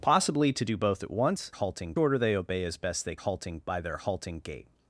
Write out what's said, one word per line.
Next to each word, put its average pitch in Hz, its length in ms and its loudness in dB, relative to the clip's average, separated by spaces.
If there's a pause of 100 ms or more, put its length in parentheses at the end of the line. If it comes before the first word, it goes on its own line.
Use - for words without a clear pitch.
Possibly 147 520 4
to 120 120 -2
do 107 120 0
both 98 260 2
at - 80 -8
once, 135 420 0
halting 90 460 -4
order 143 200 4
they 110 180 4
obey 92 280 0
as 85 140 -4
best - 280 -4
they 82 100 -4
halting 90 480 -4
by 90 160 -2
their 82 160 -6
halting 90 440 -4
gait." 73 300 -12 (180)